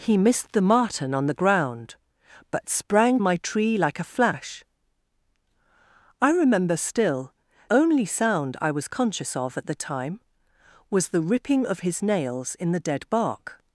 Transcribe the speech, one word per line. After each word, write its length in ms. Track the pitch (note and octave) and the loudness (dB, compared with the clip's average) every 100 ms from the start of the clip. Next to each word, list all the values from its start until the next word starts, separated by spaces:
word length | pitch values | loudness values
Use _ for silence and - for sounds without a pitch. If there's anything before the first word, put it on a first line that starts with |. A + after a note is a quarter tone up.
He 160 | - G#3 | 2 4
missed 360 | G#3 B3 - | 4 2 -2
the 80 | A3 | 0
marten 520 | F#3 A#3 A3+ - C3+ | 4 4 2 -4 -4
on 140 | C3+ C#3 | 0 -2
the 80 | |
ground, 580 | C#3+ F#3 G3 C#3 A#2 A2+ - _ _ _ - - | 0 2 2 0 -6 -14 -20 _ _ _ -20 -8
but 200 | - - | -8 -4
sprang 500 | - - G#3 A#3+ B3+ | -8 0 2 4 2
my 160 | F#3+ F3 | 2 0
tree 400 | - G#3+ A3 A3 | -2 -2 0 2
like 220 | D#3 - | 0 -2
a 60 | |
flash. 580 | E3+ - A#3 C3 - - _ _ _ _ _ _ _ _ _ _ _ _ _ _ _ _ | -8 0 0 0 -12 -18 _ _ _ _ _ _ _ _ _ _ _ _ _ _ _ _
I 80 | C4+ | 2
remember 460 | F4 C#4+ G3+ F3+ E3 | 4 4 4 2 -2
still 560 | - - G#3 C3 C3 _ _ _ _ | -2 0 0 -2 -8 _ _ _ _
only 360 | A#3 E4 D4 F#3+ | 2 4 2 0
sound 500 | - A3+ F#3+ C#3 B2 | 0 0 0 -2 -2
I 120 | D#3 | -2
was 160 | D3 - | -2 -6
conscious 480 | - A#3+ - - C#3 | -2 -2 -2 -6 -4
of 200 | B2+ - | -4 -6
at 100 | - | -6
the 80 | D3+ | -8
time 440 | - C#3 C3 G3 _ _ _ _ - - _ | -6 -6 -6 -8 _ _ _ _ -20 -20 _
was 180 | G3 - | -2 0
the 120 | F3 | -2
ripping 440 | D#3+ B3 - C4+ | 0 -2 2 0
of 160 | A#3 F3+ | 0 -2
his 220 | F3+ E3+ | -4 -2
nails 540 | G3+ G3+ C3 B2+ B2+ - | 0 0 -2 -4 -8 -4
in 160 | E3+ | -2
the 80 | F3 | -2
dead 240 | - C#3 - | -2 -4 -2
bark. 540 | A3+ F#3 G#2 - - _ | -2 -2 -6 -14 -20 _